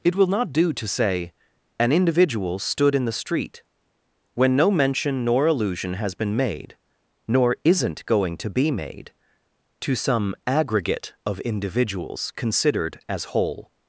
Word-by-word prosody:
It 175 +1 +3
will 195 -1 +5
not 200 0 0
do 160 +4 +2
to 110 - -6
say, 90 -4 -1 0.5
"An 120 +2 +3
individual 155 - +3
stood 145 +7 +2
in 130 -2 +1
the 115 - -1
street," 115 - -4 0.7
when 130 +1 +3
no 155 +9 +5
mention 135 -5 +1
nor 125 +4 +3
allusion 100 - 0
has 100 -2 -4
been 105 -1 -2
made, 115 - -3 0.5
nor 125 +1 +3
isn't 175 +3 +2
going 95 -7 +1
to 110 - -5
be 135 +9 +1
made, 140 - -7 0.7
to 130 - -1
some 115 -7 0
aggregate 130 - 0
of 100 -2 -3
individuals 105 -2 -3
considered 115 - 0
as - - -4
whole. - - -3
120 Hz, 145 wpm, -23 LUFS, 100-145 Hz, 0.7 s, will